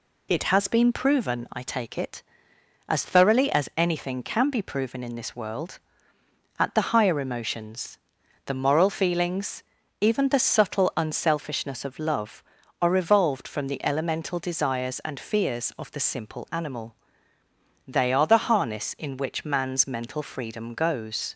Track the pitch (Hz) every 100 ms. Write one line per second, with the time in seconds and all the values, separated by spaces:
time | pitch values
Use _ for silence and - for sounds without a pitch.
0 | _ _ _ 170 - 196 - 233 240 -
1 | 269 285 156 120 117 123 123 131 117 -
2 | - - _ _ _ _ _ _ - 151
3 | - 180 185 233 277 147 135 - 175 160
4 | 143 127 - 214 254 262 - 139 131 131
5 | 123 117 117 - 110 117 170 - _ _
6 | _ _ _ _ _ - 170 - 185 226
7 | 208 151 135 120 113 117 107 110 - -
8 | _ _ _ _ - 131 135 151 196 -
9 | 185 175 175 185 196 - _ _ _ _
10 | 214 226 277 262 - - 202 - 185 -
11 | 156 - 165 151 - 147 147 131 139 -
12 | 156 135 104 - _ _ _ _ 175 185
13 | 175 208 170 135 - - 135 139 151 147
14 | 170 160 - 175 175 165 143 127 127 -
15 | - 139 - 214 165 120 - - - 143
16 | - 131 110 123 - 165 156 123 113 _
17 | _ _ _ _ _ _ _ _ - 135
18 | 127 131 160 220 - 214 131 107 - -
19 | 147 131 135 - 151 139 131 131 - 120
20 | 117 151 147 - 113 113 113 117 165 135
21 | 110 - -